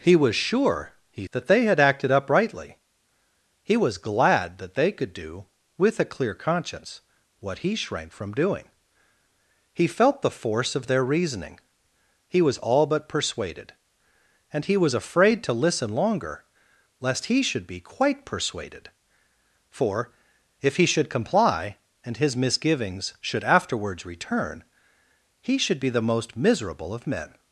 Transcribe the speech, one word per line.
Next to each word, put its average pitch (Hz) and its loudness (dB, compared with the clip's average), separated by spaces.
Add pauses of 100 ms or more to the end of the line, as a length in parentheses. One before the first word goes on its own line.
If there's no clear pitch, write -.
He 180 8
was 131 4
sure, 185 0 (180)
he 98 -10
that - -6
they 233 6
had 196 2
acted 135 4
uprightly: 139 0 (880)
he 214 2
was 160 0
glad 104 2
that 92 -12
they 160 2
could 101 -6
do 85 -12 (300)
with 214 2
a 175 2
clear 110 -4
conscience - -6 (400)
what 95 -8
he 196 -2
shrank 82 -8
from 101 -10
doing: 147 -2 (1080)
he 170 2
felt 277 2
the 127 2
force 117 -2
of 123 -4
their 131 2
reasoning: 135 -2 (680)
he 180 2
was 147 2
all 139 4
but 147 -4
persuaded; - -6 (800)
and 151 -4
he 196 2
was 165 2
afraid 190 2
to 120 -2
listen 120 -2
longer 131 -4 (560)
lest 127 -4
he 262 2
should 104 -4
be 90 -10
quite 277 -2
persuaded: - -8 (800)
for, 110 -2 (500)
if 139 0
he 175 4
should 156 0
comply, 110 0 (280)
and 113 -8
his 135 0
misgivings 123 -2
should - -4
afterwards 104 0
return, 87 -6 (800)
he 160 -2
should 151 -2
be 135 0
the 113 0
most 117 -2
miserable 107 0
of 120 -8
men. 90 -6 (180)